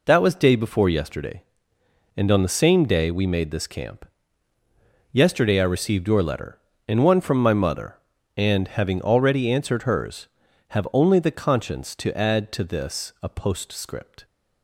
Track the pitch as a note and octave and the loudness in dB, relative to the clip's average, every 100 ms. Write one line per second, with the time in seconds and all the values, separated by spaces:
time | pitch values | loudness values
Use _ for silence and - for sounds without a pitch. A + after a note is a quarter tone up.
0 | - E3+ F#3 - C#3 A#2+ A2 - F#2+ D#2+ | 4 4 4 4 4 4 0 2 2 2
1 | D2 - D2 F2+ _ _ _ _ _ _ | -4 -8 -10 -12 _ _ _ _ _ _
2 | _ - G2+ G2+ F#2 - D#3 F#3 C3+ F2 | _ -4 2 2 2 2 4 4 4 2
3 | E2 F2 F#2+ F2 D#2+ D#2+ - - A#1 - | 0 -2 -2 -2 -2 -6 -8 -10 -12 -14
4 | - _ _ _ _ _ _ _ _ _ | -20 _ _ _ _ _ _ _ _ _
5 | _ A#2+ E3 - A2 G2 F#2 F2+ - G2+ | _ 2 2 4 2 2 2 -2 -2 -2
6 | F2+ G#2+ E2 B1+ - - _ _ - A2 | 0 0 0 -4 -10 -18 _ _ -4 0
7 | D#3 F#3 - C3 A#2+ G#2 F2 C#2+ G1+ - | 2 2 0 0 2 2 0 -2 -10 -16
8 | _ _ _ - G#2 G2 F#2 - F#2+ F#2 | _ _ _ -4 0 0 -2 -4 -2 -2
9 | - A#2+ C3+ C#3 A#2+ C3 - A#2+ - F2+ | 0 2 2 0 -2 -2 -2 -4 -2 -2
10 | G#1+ - - _ _ _ _ - F#2 B2+ | -4 -12 -20 _ _ _ _ -4 0 2
11 | E3+ F#3+ D#3+ - - B2 - C2+ C#2 - | 4 4 2 -4 -2 -2 -2 -10 -10 -8
12 | G#2+ - G#2+ A2 G#2+ - F2+ E2 C#2 - | -6 -2 0 -2 -4 -8 -6 -6 -6 -8
13 | - _ F2 - G2+ F2+ - - - - | -12 _ -10 -6 -4 -4 -8 -14 -12 -14
14 | - - - _ _ _ | -14 -20 -20 _ _ _